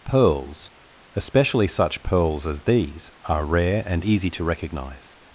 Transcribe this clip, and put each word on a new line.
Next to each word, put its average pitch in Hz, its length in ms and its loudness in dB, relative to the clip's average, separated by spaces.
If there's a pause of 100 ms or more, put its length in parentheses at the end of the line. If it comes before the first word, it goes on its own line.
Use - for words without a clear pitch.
Pearls 73 680 0 (420)
especially 131 540 2
such - 360 0
pearls 80 440 0
as 71 160 -6
these 80 480 0 (140)
are 76 180 0
rare 85 440 0
and 87 180 -2
easy 98 280 0
to - 140 -6
recognize. 73 720 -6 (180)